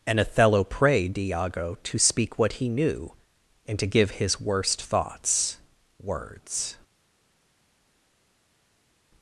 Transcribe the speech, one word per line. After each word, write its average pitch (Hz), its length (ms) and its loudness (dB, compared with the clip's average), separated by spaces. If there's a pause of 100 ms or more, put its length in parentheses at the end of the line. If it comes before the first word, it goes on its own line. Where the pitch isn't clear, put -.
And 110 120 2
Othello 104 440 4
prayed 98 540 2
Iago 87 680 -4
to - 160 -4
speak - 400 0
what 110 140 2
he 127 160 -4
knew 117 440 -2 (540)
and 107 100 -4
to 107 80 0
give 104 260 4
his - 300 -2
worst 98 400 -2
thoughts - 760 -2 (440)
words. - 760 -8 (2500)